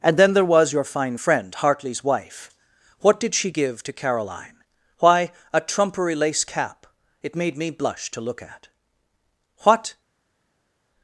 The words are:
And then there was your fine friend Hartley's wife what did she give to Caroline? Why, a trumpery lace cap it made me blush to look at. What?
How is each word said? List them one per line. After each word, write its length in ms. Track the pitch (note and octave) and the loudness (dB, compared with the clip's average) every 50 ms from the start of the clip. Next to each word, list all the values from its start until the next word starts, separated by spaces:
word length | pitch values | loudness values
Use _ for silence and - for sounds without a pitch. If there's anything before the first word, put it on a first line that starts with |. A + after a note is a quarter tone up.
| - | 2
And 140 | E3 D#3+ | 2 6
then 160 | D#3+ G3 G3 G3 | 6 4 6 6
there 120 | G3+ F#3+ | 2 2
was 280 | F3 E3 D#3+ D#3+ C#3 C#3+ | 6 6 4 4 4 0
your 100 | D3 C3+ | -4 -4
fine 340 | - - C#3+ C3+ C3 A#2+ | -4 -6 -6 -4 -4 -6
friend 380 | A#2 - F3 D#3 B2 G2 F#2 - | -4 0 0 0 0 0 -6 -10
Hartley's 500 | - - D3 C#3 - - C3+ A#2+ - - | -2 0 0 0 0 -4 -10 -10 -4 -2
wife 460 | C#3 C3+ G#2+ F#2 - - - - - _ _ _ _ _ _ _ _ _ _ | -2 -2 -2 -4 -12 -20 -20 -20 -20 _ _ _ _ _ _ _ _ _ _
what 180 | - G3+ G#3 G#3 | 4 4 4 4
did 140 | A#3+ A3+ - | -2 -4 -2
she 160 | - - | -2 -4
give 360 | F#3+ D3+ D#3 C#3+ C3 A#2 A2 - | -2 -2 -2 -2 -2 -4 -8 -12
to 100 | - - | -14 -12
Caroline? 600 | - - C3 B2 A2+ G#2+ F#2+ F2+ E2 - - _ _ _ _ _ _ _ _ _ _ | -6 -2 -2 -2 -2 -4 -6 -10 -12 -14 -16 _ _ _ _ _ _ _ _ _ _
Why, 300 | - E3+ F3 F3 F3+ E3 _ - _ _ - | 4 6 6 4 0 -6 _ -20 _ _ -2
a 80 | E3 | -2
trumpery 560 | - - - - G3+ G3 F#3+ F#3+ F3+ E3+ D#3+ | -2 -2 -2 -2 -2 -2 0 -4 -4 -2 0
lace 280 | D3 D3+ D#3 D3 - - | 0 -2 -2 0 -4 -6
cap 440 | - - D#3 C3+ G#2 - _ - _ _ _ _ _ _ _ - | -4 -4 -6 -6 -6 -8 _ -20 _ _ _ _ _ _ _ -12
it 120 | D3 - | -8 -6
made 220 | E3 F3 E3+ C#3 | -4 -4 -4 -4
me 120 | C#3+ D#3+ E3 | -4 -8 -8
blush 400 | C#3+ - C#3+ A#2+ G2 - - - | -6 -4 -4 -4 -4 -6 -12 -12
to 100 | - A#2+ | -10 -8
look 200 | A2+ A#2+ A#2+ - | -8 -8 -8 -10
at. 280 | - E2+ - - _ _ _ _ _ _ _ _ _ _ _ _ _ _ _ _ _ _ _ _ - | -14 -18 -20 -20 _ _ _ _ _ _ _ _ _ _ _ _ _ _ _ _ _ _ _ _ 4
What? 320 | G3+ A3+ A3 - - - _ _ _ _ _ _ _ _ _ _ _ _ _ _ _ _ _ _ _ _ _ | 4 4 4 0 -14 -16 _ _ _ _ _ _ _ _ _ _ _ _ _ _ _ _ _ _ _ _ _